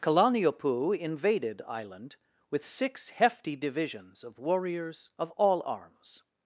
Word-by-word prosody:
Kalaniopuu 160 - +4
invaded 165 - -1
island 110 +3 -10 0.3
with 145 - -2
six 265 +1 +1
hefty 235 -9 +2
divisions 135 -10 -4
of 115 -1 -16
warriors 170 +1 -2
of 165 - -3
all 195 -4 +5
arms. - - -9
160 Hz, 110 wpm, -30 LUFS, 135-190 Hz, 0.3 s, all